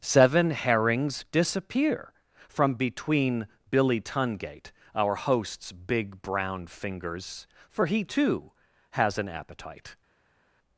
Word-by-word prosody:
Seven 145 +6 +7
herrings 125 0 +2
disappear 190 - +1 0.4
from 140 -3 +2
between 125 -2 0 0.2
Billy 130 -3 +4
Tungate, 115 -1 -5 0.2
our 100 -2 +1
host's 120 -9 -2
big 95 +1 -4
brown 95 -2 -3
fingers; 90 -2 -8 0.2
for - - 0
he, 210 +2 0
too, 285 - 0 0.4
has - - +1
an - - -2
appetite. - - -13
120 Hz, 100 wpm, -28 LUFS, 100-145 Hz, 0.4 s, Seven